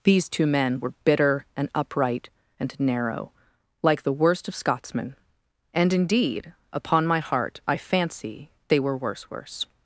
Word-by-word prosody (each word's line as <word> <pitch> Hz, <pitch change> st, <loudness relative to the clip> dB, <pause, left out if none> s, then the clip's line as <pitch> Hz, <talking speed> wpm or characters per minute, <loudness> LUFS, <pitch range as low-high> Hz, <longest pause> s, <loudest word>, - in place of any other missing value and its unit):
These 195 Hz, -3 st, +5 dB
two 160 Hz, -, +1 dB
men 135 Hz, -3 st, +2 dB
were 125 Hz, 0 st, -6 dB
bitter 145 Hz, -3 st, +4 dB
and 140 Hz, +1 st, -2 dB
upright 130 Hz, -4 st, -1 dB, 0.3 s
and 130 Hz, -, -5 dB
narrow, 120 Hz, -4 st, -1 dB, 0.5 s
like 155 Hz, -2 st, +4 dB
the 140 Hz, -, 0 dB
worst 165 Hz, +5 st, +3 dB
of -, -, -7 dB
Scotsmen, -, -, -3 dB, 0.6 s
and 175 Hz, +2 st, +4 dB
indeed, 185 Hz, -, +1 dB, 0.2 s
upon 160 Hz, -1 st, +2 dB
my 165 Hz, 0 st, +3 dB
heart, 130 Hz, -5 st, -2 dB
I 145 Hz, -, +2 dB
fancy 160 Hz, -, -3 dB, 0.2 s
they 155 Hz, -, +5 dB
were 135 Hz, 0 st, -1 dB
worse 130 Hz, -, -6 dB
worse. -, -, -7 dB
145 Hz, 150 wpm, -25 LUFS, 135-170 Hz, 0.6 s, These